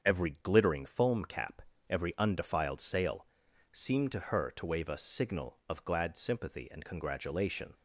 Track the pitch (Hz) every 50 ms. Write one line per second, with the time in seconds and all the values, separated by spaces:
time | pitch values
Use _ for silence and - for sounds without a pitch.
0 | _ 98 95 90 90 80 71 - _ 95 95 110 101 90 78 69 67 - - -
1 | 123 127 123 110 - - - - 55 - - - - - _ _ _ _ 95 85
2 | 85 82 - - 107 107 95 80 82 - - 80 78 71 69 - - - - 92
3 | 92 78 55 - - _ _ _ _ _ _ _ _ _ - - - - 131 139
4 | 143 131 - 101 - - 113 95 71 62 - - - 82 82 82 80 78 76 -
5 | - - - - 127 110 98 80 65 60 - _ _ - - - _ 92 87 85
6 | 85 85 - - - - 123 117 - 78 - 71 62 - - 76 - - - 80
7 | 73 73 69 69 - 71 73 90 101 92 - - - - - _